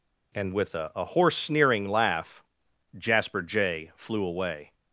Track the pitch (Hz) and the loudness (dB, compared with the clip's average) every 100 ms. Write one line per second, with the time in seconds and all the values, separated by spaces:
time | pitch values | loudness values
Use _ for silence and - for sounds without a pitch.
0 | _ _ _ 104 98 98 95 85 78 - | _ _ _ -6 -2 -2 -2 -4 -6 -6
1 | - 165 175 - - 151 143 110 98 107 | -2 4 4 2 -2 2 4 2 2 2
2 | 110 82 - - _ _ _ _ _ 98 | 2 0 -6 -18 _ _ _ _ _ -8
3 | 113 110 104 101 85 107 95 80 80 - | 2 2 2 -6 -2 0 0 -2 -10 -18
4 | - 110 92 85 90 76 76 _ _ | -6 -4 -2 -2 -4 -6 -12 _ _